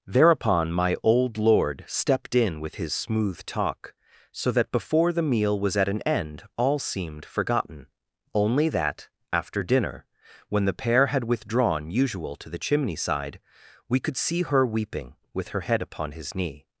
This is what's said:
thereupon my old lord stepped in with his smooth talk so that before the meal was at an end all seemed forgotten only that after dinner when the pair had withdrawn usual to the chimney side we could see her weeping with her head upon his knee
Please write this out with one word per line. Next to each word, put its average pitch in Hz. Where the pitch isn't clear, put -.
thereupon 104
my 90
old 117
lord 95
stepped -
in 104
with 78
his 80
smooth 110
talk -
so -
that 117
before 160
the 165
meal 107
was 98
at 98
an 104
end 78
all 139
seemed 78
forgotten 92
only 120
that 82
after 87
dinner 95
when 104
the 95
pair 120
had 131
withdrawn 104
usual 95
to -
the 80
chimney 139
side 71
we 127
could 131
see 175
her 139
weeping 107
with 92
her 95
head 113
upon 76
his 78
knee 80